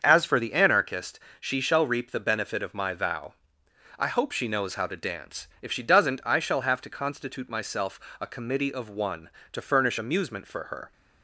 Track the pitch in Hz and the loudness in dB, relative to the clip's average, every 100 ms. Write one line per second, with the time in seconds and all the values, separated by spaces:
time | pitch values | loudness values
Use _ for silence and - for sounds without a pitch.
0 | 151 165 - 131 117 135 190 107 - 92 | 8 6 8 2 2 4 6 6 2 -6
1 | - - - - - 135 127 160 139 120 | -8 -16 -20 -12 -4 -4 2 4 4 0
2 | 120 117 107 107 101 107 98 98 95 87 | -2 -2 0 0 0 -4 -4 -4 -4 -2
3 | 92 82 73 _ _ _ _ _ - - | -2 -4 -8 _ _ _ _ _ -20 -4
4 | 143 - 277 - 117 107 95 - 92 90 | -2 0 -2 -2 -2 0 -2 -2 -4 -4
5 | 95 85 - - - _ - - 120 185 | -6 -6 -10 -14 -16 _ -8 -6 4 6
6 | 160 131 - 147 - 147 127 127 - - | 6 -2 -2 -2 0 0 2 -2 -4 -6
7 | 143 147 139 - 123 110 107 107 98 - | -6 -6 -10 -8 -6 -6 -4 -2 -2 -4
8 | - - 101 - 117 135 139 131 107 101 | -18 -10 -10 -8 -2 -2 0 -4 -8 -2
9 | 101 82 82 - - - - 139 127 113 | -2 -2 -10 -20 -12 -12 2 4 4 0
10 | 113 180 160 98 - - - - - _ | -2 -2 -2 -6 -8 -10 -8 -10 -10 _
11 | _ _ | _ _